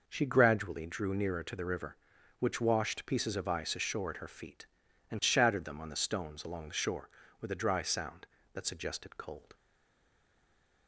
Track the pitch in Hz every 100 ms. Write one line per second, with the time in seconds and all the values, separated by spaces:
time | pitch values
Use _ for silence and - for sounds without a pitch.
0 | _ - 139 131 117 107 95 80 82 -
1 | 98 98 98 87 82 95 87 87 76 -
2 | _ _ - _ 123 - 113 113 107 -
3 | - 131 113 98 92 85 78 - - 110
4 | 90 78 78 - 82 - - _ _ _
5 | _ 110 - 139 120 101 78 73 80 73
6 | - 101 82 76 82 85 76 - - 82
7 | - - - _ 104 90 107 92 85 -
8 | 82 87 - _ _ - - 85 80 -
9 | - - - 76 - - _ _ _ _
10 | _ _ _ _ _ _ _ _